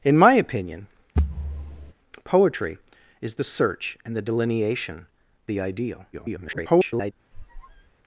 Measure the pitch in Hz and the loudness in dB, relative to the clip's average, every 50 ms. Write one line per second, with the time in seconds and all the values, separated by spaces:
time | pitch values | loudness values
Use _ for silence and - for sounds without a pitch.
0 | _ 139 143 156 180 240 269 240 - - - 104 92 87 80 90 101 - _ _ | _ 4 6 8 8 8 8 6 2 0 -4 -4 -4 -6 -10 -14 -16 -20 _ _
1 | _ _ _ - - - - - - - - - - - - - - - - _ | _ _ _ 0 0 0 -2 -8 -8 -8 -8 -10 -12 -14 -14 -16 -18 -20 -20 _
2 | _ _ - - _ - - 185 202 170 - - 104 80 80 - _ _ _ _ | _ _ -20 -20 _ 2 4 4 4 4 2 -2 -6 -6 -8 -12 _ _ _ _
3 | _ _ _ _ - 113 - - 139 - - - 135 104 87 _ - - - _ | _ _ _ _ -10 -10 -4 -4 -4 -4 0 0 0 0 0 _ -8 -12 -12 _
4 | _ 110 117 110 104 110 113 117 117 120 113 113 107 107 123 - - - 80 82 | _ -8 -6 -6 -4 -2 -2 0 0 0 0 0 0 -2 -2 -4 -6 -10 -12 -14
5 | 90 _ _ _ _ _ _ _ _ - 107 98 95 95 95 104 123 117 87 - | -16 _ _ _ _ _ _ _ _ -6 -4 -4 -4 -4 -4 -4 -6 -6 -8 -10
6 | 98 _ - 80 107 117 95 - 90 78 - - 82 - 170 175 - - - 117 | -16 _ -18 -12 -10 -10 -10 -8 -10 -10 -10 -10 0 2 4 4 4 2 -2 -4
7 | 98 101 - _ _ _ - - - - 932 - - 1047 - - _ _ _ _ | -4 -4 -8 _ _ _ -18 -18 -18 -14 -16 -18 -18 -18 -20 -20 _ _ _ _
8 | _ | _